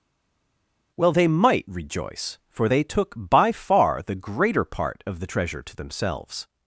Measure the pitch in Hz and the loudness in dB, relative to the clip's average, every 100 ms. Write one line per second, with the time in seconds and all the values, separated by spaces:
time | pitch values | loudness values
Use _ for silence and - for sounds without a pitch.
0 | _ _ _ _ _ _ _ _ _ - | _ _ _ _ _ _ _ _ _ 0
1 | 170 160 170 156 240 143 - 90 71 90 | 2 4 4 4 4 2 -2 -10 -6 -6
2 | 53 - - - _ - 110 131 151 - | -8 -8 -12 -12 _ -2 2 2 2 -2
3 | 190 135 95 135 208 - - 190 90 67 | -2 -8 2 4 4 -2 2 4 4 0
4 | - 95 101 107 208 165 85 - 76 - | -6 -8 -6 -2 0 0 -2 -4 -6 -6
5 | - 87 90 110 85 73 - - 71 - | -10 -8 -4 -4 -4 -6 -12 -14 -12 -4
6 | 101 69 50 - - _ | -4 -4 -10 -14 -16 _